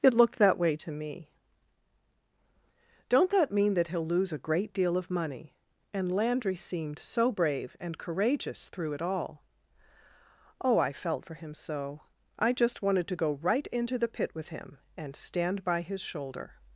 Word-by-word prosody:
It 260 -3 +8
looked 240 0 +6
that 200 -3 +7
way 170 -3 +3
to 160 - -8
me. 150 +1 -8 1.8
Don't 370 - +6
that 365 - +4
mean 205 0 +3
that 170 -1 +2
he'll 165 -2 -2
lose 180 +1 +1
a 150 - -4
great 160 - -1
deal 180 -2 +2
of 185 0 -4
money? 160 -4 -4 0.4
And 185 -2 -1
Landry 215 0 +1
seemed 160 -4 -5
so 235 +8 +1
brave 150 - 0
and 170 -2 -6
courageous 205 - -1
through 160 -5 -4
it 145 - -6
all. 175 -4 -3 1.2
Oh, - - +4
I - - +2
felt - - -3
for 160 - -11
him 155 -1 -11
so; 145 -1 -6 0.4
I 230 - +4
just 240 -1 +1
wanted 195 -3 +2
to 180 -3 -4
go 155 -2 +2
right 180 - +1
into 240 +1 -1
the 235 - +2
Pit 230 - -3
with 160 -1 -8
him 155 -4 -11 0.2
and 140 -3 -8
stand 180 +4 -2
by 170 -1 +1
his 190 +2 -5
shoulder." 140 -7 -7
175 Hz, 175 wpm, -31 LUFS, 155-205 Hz, 1.8 s, It